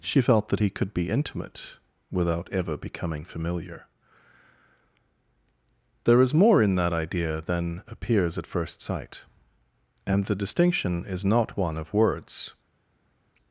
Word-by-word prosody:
She 140 - +2
felt 115 -4 +4
that - - 0
he 105 -2 +2
could 100 +1 -4
be 90 +1 -1
intimate 140 +7 -4 0.3
without 85 -1 -1
ever 85 -6 -2
becoming 80 +1 -6
familiar. 85 0 -6 2.2
There 120 +1 +7
is 130 +1 +4
more 200 - +7
in 95 -3 +3
that 85 -1 +1
idea 80 -1 -2
than 85 +2 -3
appears 105 -6 0
at - - -6
first - - -4
sight, - - -6 0.8
and 100 0 +2
the 105 -1 -1
distinction 100 - +1
is 95 0 -5
not 110 +1 +2
one 85 -5 -1
of 80 -1 -8
words. 110 +2 0
95 Hz, 135 wpm, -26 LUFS, 85-110 Hz, 2.2 s, There